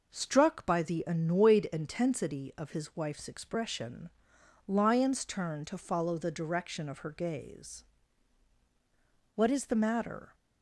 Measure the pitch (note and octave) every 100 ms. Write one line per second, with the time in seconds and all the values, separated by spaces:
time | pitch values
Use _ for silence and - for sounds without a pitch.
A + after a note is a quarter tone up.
0 | _ - - B3+ D#4 - - F3 E3 E3
1 | - E3+ E3 F3+ A3 G#3+ - D#3+ D3+ -
2 | B3 B3 D#3+ C#3+ C3+ - D3+ E3+ D3+ -
3 | D3+ D3+ - - - A3+ A3+ - A#2 -
4 | E3+ _ _ _ - _ - G3 G#3+ B3
5 | C4+ C4 - G3+ E3+ D3+ D3+ F#3 - E3+
6 | E3+ E3 F3 D#3 D#3+ F3 F3+ - D3 C3
7 | D3+ D3+ E3+ D3+ - - - - _ _
8 | _ _ _ _ _ _ _ _ _ _
9 | _ _ _ - A3+ C#4 - A3 G#3+ A#3
10 | - - - _ _ _